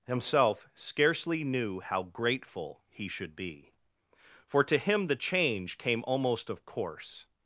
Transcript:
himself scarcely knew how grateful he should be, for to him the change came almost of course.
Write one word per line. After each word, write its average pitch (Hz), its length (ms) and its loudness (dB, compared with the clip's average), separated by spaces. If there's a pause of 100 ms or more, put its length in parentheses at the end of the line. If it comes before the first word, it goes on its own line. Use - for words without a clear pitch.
himself 123 680 4
scarcely 160 680 2
knew 120 360 -2
how 95 240 -2
grateful 92 880 -2
he - 180 -8
should 85 280 -8
be, 80 360 -8 (760)
for 143 180 2
to 147 140 4
him 202 300 2
the 147 80 2
change 120 600 -2
came 120 280 -2
almost 131 440 0
of 98 160 -8
course. - 600 -8 (200)